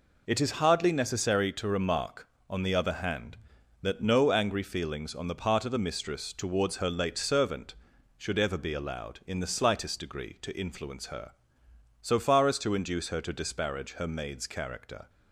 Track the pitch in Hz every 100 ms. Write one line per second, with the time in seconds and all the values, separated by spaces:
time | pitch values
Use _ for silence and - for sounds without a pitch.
0 | _ _ - 120 143 - 156 170 175 156
1 | 123 120 - 101 98 - 107 101 92 82
2 | 57 - - _ _ 95 95 92 90 80
3 | 92 71 57 - - - _ _ 95 -
4 | 104 120 143 104 104 98 95 92 82 76
5 | 78 - 87 85 113 110 123 123 90 -
6 | - 71 - - 95 95 98 - 92 87
7 | 87 - - 143 120 71 62 - - _
8 | _ _ - 104 104 90 80 73 71 64
9 | 55 - - 92 87 - 123 101 92 -
10 | 76 69 58 - - - 92 - 71 67
11 | - 65 - _ _ _ - - _ _
12 | - 120 - 139 139 135 113 98 90 87
13 | - 82 78 82 80 - 78 69 67 -
14 | 85 78 71 67 - - 69 60 - 53
15 | - _ _